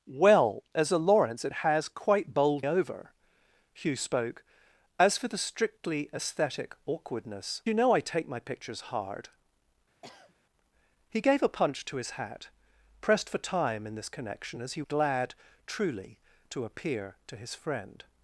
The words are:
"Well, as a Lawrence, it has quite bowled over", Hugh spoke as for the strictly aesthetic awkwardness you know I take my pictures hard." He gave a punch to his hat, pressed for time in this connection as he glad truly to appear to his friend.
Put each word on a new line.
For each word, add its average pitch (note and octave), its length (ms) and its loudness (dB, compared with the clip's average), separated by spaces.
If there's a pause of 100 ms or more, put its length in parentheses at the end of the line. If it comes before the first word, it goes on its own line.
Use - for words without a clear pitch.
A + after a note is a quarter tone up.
"Well, C#3 560 6 (100)
as D#3 180 0
a F3+ 60 4
Lawrence, E3 480 4
it C#3 80 -4
has D#3 380 0
quite G3+ 440 0
bowled C#3+ 320 4
over", C#3+ 460 -2 (640)
Hugh C#3 240 -2
spoke - 480 -4 (520)
as G3 200 6
for B3 100 -6
the A3 100 -6
strictly - 760 -4
aesthetic - 600 -4 (120)
awkwardness A2 840 -6
you A3 60 2
know A#3+ 180 4
I F#3 80 6
take D#3+ 260 -2
my C3 140 -8
pictures - 560 -10
hard." G2 320 -6 (1800)
He A3 120 -2
gave C#4 200 4
a B3+ 80 4
punch - 360 0
to - 120 -8
his A#2+ 140 -6
hat, - 380 -10 (520)
pressed - 280 2
for G3 100 -4
time A#2 480 -2
in G#2+ 80 -8
this G#2+ 140 -10
connection A#2 520 -10
as B2+ 120 -8
he D#3 100 -6
glad C#3 500 0 (320)
truly A2 540 -4 (300)
to A#2+ 160 -6
appear G2 500 -6 (100)
to - 100 -14
his A#2+ 200 -12
friend. - 480 -8 (200)